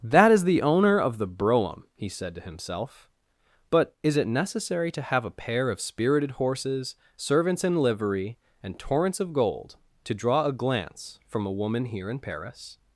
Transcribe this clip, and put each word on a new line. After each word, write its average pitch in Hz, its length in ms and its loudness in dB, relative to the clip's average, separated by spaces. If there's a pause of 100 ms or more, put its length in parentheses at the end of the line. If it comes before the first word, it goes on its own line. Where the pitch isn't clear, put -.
"That 165 280 8
is 208 120 6
the 175 180 4
owner 190 380 4
of 117 180 0
the 107 100 -2
brougham!" 98 580 0 (100)
he 101 140 -8
said 90 260 -10
to 87 60 -12
himself. 92 680 -10 (600)
"But - 320 2
is 151 160 2
it 120 100 2
necessary 170 640 -2
to 151 100 -8
have 127 240 0
a 98 60 -8
pair 123 380 -4
of 101 100 -4
spirited 139 520 0
horses, 131 640 -4 (200)
servants 170 480 0
in 180 120 2
livery, 107 600 0 (260)
and 98 160 -10
torrents 175 400 0
of 180 140 -4
gold 110 420 0 (280)
to - 100 -6
draw 123 320 0
a 143 60 0
glance 123 760 -6
from 107 180 -4
a 95 60 -4
woman 107 340 -2
here 104 240 -8
in 131 100 -8
Paris?" 90 600 -12 (160)